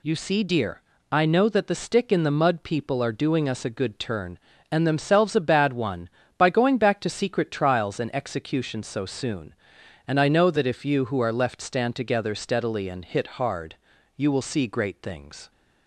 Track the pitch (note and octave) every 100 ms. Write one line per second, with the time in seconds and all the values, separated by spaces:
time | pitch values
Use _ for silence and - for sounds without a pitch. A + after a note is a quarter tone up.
0 | D3 D#3 - G3 F#3 E3+ G2+ - _ _
1 | _ D3 D#3 E3+ G#3+ G#3 - E3+ - A#3
2 | A#3+ F#3 D3+ D3 E3 E3+ - D3+ - B2+
3 | A#2 A2 D3+ D#3+ C#3+ B2+ C3 A#2 B2 -
4 | - A2 F2+ F2 _ _ _ D#3+ E3 D#3
5 | - G3+ G#3+ A3+ D#3 D#3 C#3+ A#2+ A2 F2
6 | F2 _ _ _ F3+ A3 C4 B3+ G#3 G3+
7 | F3 - G3 - D#3 - C#3+ B2 G2+ G2+
8 | A2+ C#3 - C#3+ - C3+ A#2+ A2+ G#2 A2
9 | F#2+ - B2 F#2+ D2+ _ _ - - -
10 | - C#3 C#3+ D#3+ F3+ D3+ B2+ A#2 C#3 C#3+
11 | A#2+ C3+ A2+ A#2 B2 - - C3 A#2+ A#2+
12 | A#2 A#2 G#2+ G#2 - B2 A2+ G#2+ F#2+ F2+
13 | F2 D3+ - - B2 F#2 D#2+ - _ _
14 | _ - C#3+ C#3 - D#3+ A#2+ A#2+ G#2 -
15 | G#2 D#2+ C#2+ - - _ _ _